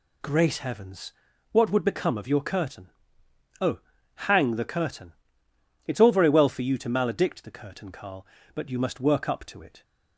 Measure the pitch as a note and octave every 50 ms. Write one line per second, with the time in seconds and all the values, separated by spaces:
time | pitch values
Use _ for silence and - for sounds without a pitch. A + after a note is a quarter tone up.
0 | _ _ _ _ - - C#3+ D#3+ E3+ D#3 - - - C3 A#2 - G2 F#2+ G2 -
1 | - - _ _ _ _ _ _ _ _ - G#3+ - E3 F#3 G3+ D#3+ G3 - -
2 | - F3 B2 G#2+ G2 B2 C#3+ C#3+ C#3+ - - F#3+ D#3+ C3 - - F#2 - _ _
3 | _ _ _ _ _ _ _ _ _ _ _ - F#3+ E3+ A2 - _ _ _ _
4 | _ _ _ - - - G3+ F#3+ D3 A#2+ A2+ G#2+ A#2 - - E3+ E3 C#3+ - -
5 | F#2 F2 - _ _ _ _ _ _ _ _ _ _ _ _ _ _ - - -
6 | A3 A#3+ F3 F#3+ F3 D3+ C#3 D#3 D3 C3 - - B2+ C3 C3+ A#2 - B2 A#2+ C3
7 | B2+ A#2+ G#2+ - F3+ - - - - A2 - - - G2+ F2+ - A2+ F#2+ F2+ -
8 | - G2 F#2+ F#2+ - _ - _ _ _ _ D#3 - C3+ B2+ B2 B2+ A#2+ - -
9 | B2 C#3+ D3 C#3 - - C3 - - - - - - - - - _ _ _ _
10 | _ _ _